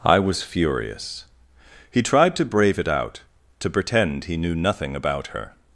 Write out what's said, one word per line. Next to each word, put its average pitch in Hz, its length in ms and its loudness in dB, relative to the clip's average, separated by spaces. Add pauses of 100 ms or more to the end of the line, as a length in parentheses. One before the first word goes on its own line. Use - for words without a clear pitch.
I 82 160 6
was 95 220 0
furious. 64 840 -4 (640)
He 123 100 2
tried 160 360 4
to 165 80 0
brave 104 340 2
it 85 80 -2
out, 67 340 -4 (380)
to 98 100 -4
pretend 90 560 0
he 85 120 -4
knew 85 180 0
nothing 82 400 -2
about 71 320 -4
her. 53 240 -10 (240)